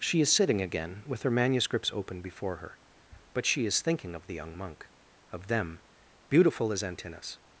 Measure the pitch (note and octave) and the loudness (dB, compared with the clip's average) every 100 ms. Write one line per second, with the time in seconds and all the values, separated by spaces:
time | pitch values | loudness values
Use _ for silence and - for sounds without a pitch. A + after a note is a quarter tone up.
0 | - E3+ C#3+ - F3+ G#2 F#2 F2 E2 G2+ | 2 4 4 4 4 4 0 -2 -4 -8
1 | C#3+ B2 C3+ A#2+ B2 B2+ - A#2+ - G#2 | -8 -2 0 2 4 2 2 0 -2 -4
2 | - F#2 F2+ - G2 E2+ E2 - - - | -6 -8 -8 -6 -6 -6 -10 -14 -20 -20
3 | - - - B2+ - D3 A2 - - E3 | -20 -20 -6 -2 0 0 2 2 0 -2
4 | F#2 E2+ - E2+ D#2+ E2+ F#2+ D#2 - - | -4 -10 -8 -8 -8 -8 -10 -10 -18 -20
5 | - - - F2+ F#2+ A2+ E2+ E2 - - | -20 -20 -12 -12 -2 -2 -2 -8 -18 -20
6 | - - - D3 F3+ - A2+ G2+ F#2+ F2 | -20 -20 4 6 6 4 0 0 -4 -6
7 | F2 E2 - - - - | -12 -12 -12 -14 -20 -20